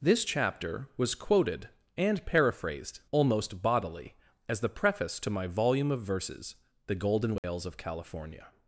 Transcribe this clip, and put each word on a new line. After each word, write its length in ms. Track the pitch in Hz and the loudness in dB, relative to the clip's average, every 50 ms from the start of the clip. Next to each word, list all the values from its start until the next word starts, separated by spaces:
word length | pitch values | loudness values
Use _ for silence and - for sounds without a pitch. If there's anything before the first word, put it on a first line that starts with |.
| 135 | 4
This 220 | 156 226 233 | 4 4 4
chapter 640 | - - - 147 123 98 - - - 85 82 - 135 - _ | 2 -2 0 0 0 0 -2 -4 -6 -6 -6 -6 -8 -10 _
was 200 | - 127 117 - | -2 0 0 -2
quoted 540 | - - - 208 196 - - 82 - - - _ _ _ _ _ | -6 2 4 4 4 4 2 -2 -6 -10 -16 _ _ _ _ _
and 280 | - 180 208 214 180 - | -2 0 0 0 -2 -2
paraphrased 760 | - - 165 147 120 110 - - 82 73 69 - - - - _ _ | 2 4 4 4 4 2 0 -6 -6 -6 -6 -10 -12 -16 -16 _ _
almost 500 | - 147 147 135 110 107 - - 104 90 | 2 4 4 6 4 2 0 -4 -8 -2
bodily 540 | 98 113 120 117 92 85 82 82 64 - - _ _ _ _ _ _ - | 0 2 2 2 0 -2 -8 -10 -12 -14 -18 _ _ _ _ _ _ -4
as 120 | 120 101 | -2 0
the 80 | 120 113 | -2 -2
preface 500 | - - - 208 196 - 87 82 - - | -2 2 0 0 2 2 -4 -4 -4 -6
to 120 | - - | -4 -2
my 180 | 104 98 92 92 | -2 -2 -4 -2
volume 420 | 87 104 113 123 131 139 139 143 | 0 2 4 4 4 2 2 0
of 120 | 143 127 | -2 -2
verses, 520 | 104 98 98 92 - - - - - - - _ _ _ _ _ _ | -2 -2 -2 -2 -2 -6 -10 -10 -12 -16 -16 _ _ _ _ _ _
The 80 | - 104 | -6 -4
Golden 420 | 87 95 101 107 107 113 113 | 0 2 2 2 2 2 0
Whales 320 | 110 104 - 90 87 87 87 | 0 -2 -2 -4 -4 -4 -6
of 140 | 90 82 | -8 -10
California. 760 | - - 90 82 82 82 - - 80 78 80 80 - - - _ _ _ | -8 -8 -6 -6 -6 -8 -10 -10 -10 -10 -10 -12 -14 -18 -20 _ _ _